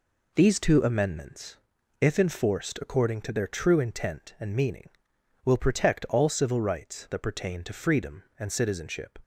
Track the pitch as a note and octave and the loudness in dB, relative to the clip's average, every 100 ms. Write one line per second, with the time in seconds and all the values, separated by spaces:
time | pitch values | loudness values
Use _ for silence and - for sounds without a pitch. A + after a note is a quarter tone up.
0 | _ _ _ - G3+ G3 - D3+ A#2+ A2+ | _ _ _ 4 4 4 4 4 4 0
1 | G2 D#2+ C#2 - - - _ _ _ _ | -2 -4 -12 -16 -18 -20 _ _ _ _
2 | D3 F3 F3+ - A2 F#2+ - - - C3+ | 2 4 0 2 0 0 -4 -12 -4 0
3 | A#2 A2+ - A2 G2 - F3 E3+ A#2+ - | 0 -2 -6 -4 -4 -2 4 6 4 -2
4 | - D2 - - G#2+ A2 C3+ E2 - _ | -6 -6 -16 -10 -4 0 0 -2 -16 _
5 | _ _ _ _ - B2+ C3 - F3+ - | _ _ _ _ 0 2 2 2 0 0
6 | - A#2 D3+ - C3 B2 G#2 E2+ - - | -2 2 2 0 0 0 0 -4 -8 -18
7 | - G2 A2+ - F#2+ F2+ F2 - E3 D3 | -10 -6 -6 -8 -8 -8 -10 -4 0 0
8 | D2 D2 _ _ G2+ - A2+ F2+ D2+ - | -2 -16 _ _ -8 -2 -2 -2 -8 -12
9 | - - | -12 -16